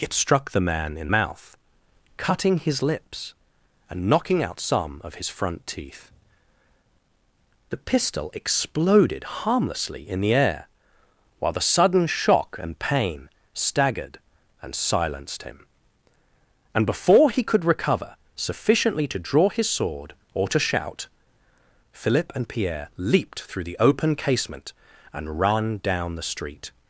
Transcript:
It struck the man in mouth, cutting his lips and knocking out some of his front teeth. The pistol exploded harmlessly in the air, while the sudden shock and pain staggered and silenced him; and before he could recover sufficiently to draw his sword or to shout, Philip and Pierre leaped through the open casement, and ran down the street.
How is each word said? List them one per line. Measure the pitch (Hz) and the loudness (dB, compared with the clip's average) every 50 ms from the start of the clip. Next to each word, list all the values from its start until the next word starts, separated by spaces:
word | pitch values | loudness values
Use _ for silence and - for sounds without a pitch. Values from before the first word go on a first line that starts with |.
It | 156 - - | -6 -2 -2
struck | - - - 147 139 139 - | -2 4 4 4 2 2 0
the | - 98 | 0 0
man | 90 87 82 80 78 78 76 | 2 2 0 -2 -2 -4 -6
in | 80 80 76 | -8 -2 0
mouth, | 104 110 104 - - - - - - _ _ _ _ _ _ _ _ _ _ _ _ | 2 2 2 0 -6 -14 -18 -20 -20 _ _ _ _ _ _ _ _ _ _ _ _
cutting | - - - 185 - - 190 190 160 | -6 -2 -2 -2 2 2 2 0 2
his | - 160 143 - | 0 -2 -2 0
lips | 131 147 156 - _ _ - - - - - _ _ _ _ _ _ _ _ _ _ _ | -2 -2 -2 -4 _ _ -16 -14 -14 -14 -18 _ _ _ _ _ _ _ _ _ _ _
and | 87 90 90 101 | -8 -2 2 4
knocking | 139 170 - - 190 175 | 4 4 4 2 0 2
out | 131 87 90 - | 2 -2 -4 -8
some | - - 135 110 82 73 69 71 - | -2 0 0 0 0 -2 -8 -12 -14
of | 82 - | -14 -12
his | - - | -10 -10
front | - - - 101 90 85 82 _ | -10 -4 -2 -2 -2 -2 -4 _
teeth. | - - - 73 65 - - - - - _ _ _ _ _ _ _ _ _ _ _ _ _ _ _ _ _ _ _ _ _ _ _ _ _ _ _ _ _ _ _ | -10 -10 -10 -12 -12 -16 -20 -20 -20 -20 _ _ _ _ _ _ _ _ _ _ _ _ _ _ _ _ _ _ _ _ _ _ _ _ _ _ _ _ _ _ _
The | - - _ | -10 -10 _
pistol | - - 247 - - - - 73 78 - | 0 0 2 0 0 -4 -4 -6 -6 -10
exploded | - _ - - - - - _ 147 165 185 202 214 170 - - 67 - | -8 _ -2 -2 -2 -4 -4 _ 0 2 6 8 8 6 6 2 -6 -8
harmlessly | - - - - 214 240 254 165 92 76 - - - 71 69 67 - | -10 -10 -6 -2 0 0 2 0 -2 -2 -6 -6 -8 -8 -12 -8 -4
in | 95 92 | -2 0
the | 101 104 113 | 2 2 4
air, | 135 139 101 76 69 - _ _ _ _ _ _ _ _ _ _ _ _ _ _ _ | 4 4 2 0 -4 -10 _ _ _ _ _ _ _ _ _ _ _ _ _ _ _
while | 80 82 | -2 -2
the | 85 87 - | -2 0 -2
sudden | - - 175 175 180 175 185 170 | 0 4 4 4 4 4 2 2
shock | 156 - - - - 180 - - - - | 2 -2 0 4 4 4 4 2 -4 -10
and | - 80 85 80 _ | -8 -8 -8 -8 _
pain | - - 143 139 110 90 78 69 69 - _ _ _ _ _ | -4 0 0 0 0 0 -2 -6 -14 -20 _ _ _ _ _
staggered | - - - - 143 139 135 110 - 69 - - - _ _ _ _ _ _ _ _ - | -6 -6 -2 2 2 2 2 0 -4 -10 -10 -16 -20 _ _ _ _ _ _ _ _ -14
and | 67 71 | -10 -8
silenced | - - - - 87 85 78 71 69 69 65 - - - | -6 -2 0 2 2 0 0 -4 -8 -10 -12 -14 -12 -12
him; | - 58 - - _ _ _ _ _ _ _ _ _ _ _ _ _ _ _ _ _ _ _ _ _ _ | -14 -14 -16 -20 _ _ _ _ _ _ _ _ _ _ _ _ _ _ _ _ _ _ _ _ _ _
and | 110 110 | 0 0
before | 95 95 - - - 190 247 311 254 | 0 -2 0 4 6 8 8 8 6
he | - - 226 | 4 -2 0
could | - - 196 160 | 2 0 2 2
recover | 170 160 - - - 127 - - - - _ _ _ _ | 2 0 0 2 0 0 0 -2 -12 -16 _ _ _ _
sufficiently | - - - - - - - 233 220 - 233 - 156 151 135 | -8 -8 -8 -8 -2 2 2 2 4 2 0 0 0 -4 -2
to | - 90 | -4 -8
draw | 85 - - 147 175 202 | -6 2 4 4 4 4
his | - - 220 - | 2 0 -2 -2
sword | - - 104 87 76 71 73 - - _ _ _ _ | -2 -2 -2 -2 -2 -6 -10 -14 -18 _ _ _ _
or | 98 98 | -2 0
to | 95 - 151 | 2 2 0
shout, | - - - 113 80 - - - - - _ _ _ _ _ _ _ _ _ _ _ _ _ _ _ _ | 0 0 -2 -2 -4 -6 -10 -12 -16 -16 _ _ _ _ _ _ _ _ _ _ _ _ _ _ _ _
Philip | _ - - - 117 151 175 - - | _ -2 0 2 2 2 0 -2 -6
and | 127 123 | -6 -6
Pierre | - - 120 101 87 80 76 73 - _ | -4 -2 -2 -2 -2 -2 -6 -8 -10 _
leaped | - 90 107 151 185 - - - - | -6 0 2 2 2 2 0 -12 -16
through | - - - 95 85 | -14 -8 -6 -6 -6
the | 87 85 - | -6 0 4
open | 110 131 143 143 - 156 151 | 4 4 4 4 0 0 0
casement, | - - 143 131 120 - - 73 67 _ - - _ _ - - - - - - | 0 0 0 0 0 -2 -6 -10 -12 _ -16 -20 _ _ -20 -20 -20 -20 -12 -10
and | 71 78 78 78 80 | -8 -8 -6 -2 2
ran | 92 101 107 110 110 110 110 101 | 2 4 4 2 0 -2 -4 -2
down | - 101 92 87 87 85 85 | -2 -2 -2 0 -2 -4 -6
the | 82 - - | -6 -6 -8
street. | - - 80 73 73 - - - _ _ _ | -8 -8 -8 -10 -10 -12 -18 -18 _ _ _